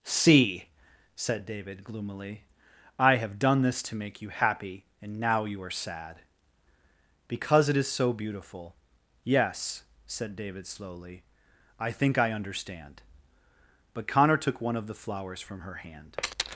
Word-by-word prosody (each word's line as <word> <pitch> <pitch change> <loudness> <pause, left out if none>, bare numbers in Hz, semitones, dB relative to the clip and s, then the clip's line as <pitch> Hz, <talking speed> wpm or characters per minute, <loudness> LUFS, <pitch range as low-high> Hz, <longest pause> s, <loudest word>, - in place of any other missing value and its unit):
"See!" 125 - +6 0.5
said 110 -5 -3
David 100 -3 -10
gloomily. 100 -1 -10 0.5
"I 130 0 +7
have 110 -4 -7
done 135 +2 +5
this 125 -1 +1
to - - -7
make 105 -1 -9
you 105 - -10
happy, 95 0 -1 0.2
and 105 +1 -10
now 110 -1 +2
you 100 -2 -7
are 90 - -10
sad!" - - -8 1.1
"Because 150 +5 +4
it 145 - +3
is 135 -1 +1
so 125 -2 +1
beautiful." 100 -5 -10 0.5
"Yes," - - +1 0.2
said 100 - -7
David 95 -3 -10
slowly. 90 -2 -13 0.6
"I 115 +1 -3
think 135 +3 +1
I 115 -2 +4
understand." 95 -7 -9 0.9
But - - -9
Connor 150 +3 +6
took 140 -5 -3
one 120 0 -2
of 115 -2 -5
the 110 - -9
flowers 95 -3 -9
from 95 -2 -13
her 90 +1 -12
hand. 80 -3 -16
105 Hz, 145 wpm, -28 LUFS, 95-120 Hz, 1.1 s, I